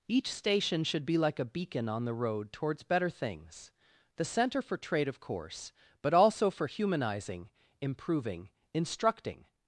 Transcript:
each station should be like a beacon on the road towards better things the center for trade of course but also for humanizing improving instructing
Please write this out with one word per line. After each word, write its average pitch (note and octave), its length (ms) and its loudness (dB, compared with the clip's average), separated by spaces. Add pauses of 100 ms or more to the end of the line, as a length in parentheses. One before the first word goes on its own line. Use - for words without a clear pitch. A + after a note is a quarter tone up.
each B3 240 0
station G3 520 2
should D#3 220 -2
be E3 120 2
like D3+ 220 2
a C3 60 0
beacon B2+ 420 -4
on A2+ 180 -2
the A#2+ 80 -2
road A2 380 -2
towards D#3 320 -4
better F3+ 260 2
things E2+ 640 -8 (440)
the E3 100 0
center B3 360 0
for G3 160 -6
trade D3 300 0
of C3+ 120 -6
course - 520 -10 (300)
but D3 120 2
also G3+ 360 6
for D#3+ 180 -2
humanizing G#2+ 840 -2 (300)
improving B2+ 680 -4 (240)
instructing E3 720 0 (240)